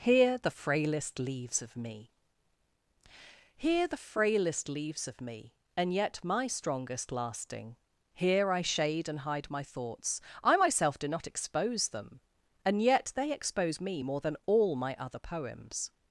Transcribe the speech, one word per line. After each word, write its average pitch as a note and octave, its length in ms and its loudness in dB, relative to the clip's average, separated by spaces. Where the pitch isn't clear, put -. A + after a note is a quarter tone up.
Here B3 360 6
the F3 100 0
Frailest D3+ 680 0
Leaves B2 420 -4
of A#2 160 -12
Me A2+ 320 -10
Here E4+ 320 2
the D#4 80 -2
frailest G#3+ 760 0
leaves D3+ 400 -6
of - 100 -16
me A#2 320 -10
and F3+ 180 2
yet G3 300 -2
my A3 240 0
strongest C3 640 -4
lasting, A#2 640 -6
Here F#3+ 360 2
I F3+ 120 2
shade D#3+ 480 0
and D3+ 100 -4
hide D3 300 -4
my C#3+ 120 -4
thoughts, - 600 -6
I C#4+ 140 6
myself C#4 420 4
do D3 120 -2
not D#3+ 180 -2
expose - 600 -2
them, G#2+ 320 -10
And G3+ 180 4
yet B3+ 320 4
they C#4+ 200 -2
expose F3 480 -2
me F#3 200 -4
more C3+ 220 -2
than D3+ 240 -2
all G3+ 300 6
my B2+ 240 -2
other B2+ 180 -8
poems. A#2 720 -8